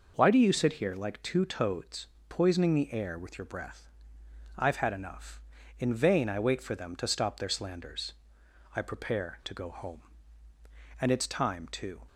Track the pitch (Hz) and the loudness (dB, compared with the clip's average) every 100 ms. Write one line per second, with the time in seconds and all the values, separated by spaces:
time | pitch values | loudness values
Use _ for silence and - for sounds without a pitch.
0 | - - 143 254 220 - 156 - 98 92 | -8 6 8 8 8 6 2 2 -4 -2
1 | 104 - - 175 185 - 110 87 - - | -6 -6 0 2 2 0 0 0 -6 -14
2 | - - - - 175 175 175 151 143 117 | -14 -20 -12 2 4 6 4 4 2 -2
3 | 95 85 90 - 92 92 73 - - - | -4 -6 -10 -10 -10 -8 -10 -14 -20 -20
4 | - - - - - - 127 - 120 98 | -20 -18 -18 -16 -14 0 0 2 0 -2
5 | 95 - - - - - - - 123 113 | -8 -12 -14 -16 -18 -20 -20 -4 -2 4
6 | 156 190 110 101 117 131 - 110 87 87 | 4 4 2 0 2 0 -2 -6 -6 -6
7 | 120 - 107 - 98 - 98 90 78 73 | -4 0 0 -2 -4 -4 -6 -10 -10 -8
8 | - - - - - - - - 104 107 | -10 -14 -20 -20 -20 -20 -8 -8 -6 -8
9 | - 110 87 - - 98 87 - 92 82 | -2 -2 -2 -8 -12 -10 -10 -10 -12 -12
10 | - - - - - - - - - - | -20 -20 -20 -20 -20 -20 -20 -20 -20 -2
11 | 127 127 - - 123 87 82 - 101 85 | 0 2 0 0 0 -2 -10 -10 -10 -10
12 | - | -16